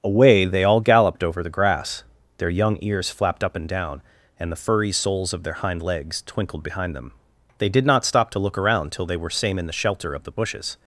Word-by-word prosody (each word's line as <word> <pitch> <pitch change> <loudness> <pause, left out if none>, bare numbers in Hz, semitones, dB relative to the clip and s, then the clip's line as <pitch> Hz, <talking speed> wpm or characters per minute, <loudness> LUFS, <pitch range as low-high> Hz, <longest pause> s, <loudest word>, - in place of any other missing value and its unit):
Away 100 -1 +7
they 95 0 +1
all 105 +3 +6
galloped 115 0 +5
over 85 +1 -2
the 85 - -8
grass. 80 - 0 0.4
Their 85 - -1
young 105 +4 +1
ears 100 -3 -2
flapped - - -2
up - - -2
and 80 0 -7
down, 85 -7 -5 0.4
and 85 0 -6
the - - -6
furry 110 +2 0
soles 95 -1 0
of 90 -1 -7
their - - -5
hind 90 -4 -5
legs 85 -2 -4
twinkled 75 -1 -7
behind 90 +1 -6
them. 65 0 -13 0.5
They 105 - +1
did 130 +6 +3
not 135 -4 +5
stop 115 -1 +3
to 100 - -4
look 100 0 -3
around 100 -6 +1
till 90 - -5
they 90 0 -4
were 85 0 -7
same 95 +1 -1
in 85 - -6
the - - -9
shelter - - -2
of - - -11
the - - -13
bushes. - - -5
95 Hz, 230 wpm, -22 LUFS, 85-105 Hz, 0.5 s, Away